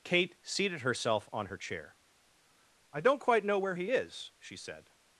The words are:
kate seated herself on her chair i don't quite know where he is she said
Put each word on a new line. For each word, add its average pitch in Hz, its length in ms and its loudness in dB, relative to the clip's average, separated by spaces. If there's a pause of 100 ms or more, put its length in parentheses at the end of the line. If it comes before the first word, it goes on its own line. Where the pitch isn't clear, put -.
kate 180 380 2
seated 185 400 -2
herself 117 500 2
on 107 160 -4
her 92 120 -10
chair 80 400 -10 (920)
i 147 100 -8
don't 254 180 4
quite 226 260 4
know 202 140 2
where 190 160 -2
he 180 180 -2
is - 500 -2
she - 160 -16
said 78 360 -14 (280)